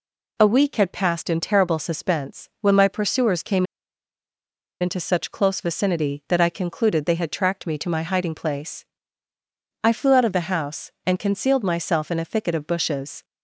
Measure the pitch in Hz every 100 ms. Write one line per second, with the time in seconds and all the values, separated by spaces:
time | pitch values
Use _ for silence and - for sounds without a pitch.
0 | _ _ _ _ 214 240 285 - 190 -
1 | 185 170 - 165 - 202 175 160 - 160
2 | - 160 139 - - _ 202 196 196 208
3 | 208 - 240 180 - 190 180 _ _ _
4 | _ _ _ _ _ _ _ _ 180 180
5 | - 175 - - 196 190 170 - 196 165
6 | 147 143 _ 175 175 - 175 - 226 160
7 | 151 165 170 - 185 196 175 151 180 165
8 | 165 185 180 160 160 143 151 - _ _
9 | _ _ _ _ _ _ _ _ 226 226
10 | 269 262 233 180 170 180 143 - - _
11 | - 180 202 202 262 269 196 170 - 160
12 | 156 165 165 - - 160 147 170 - 139
13 | 139 - _ _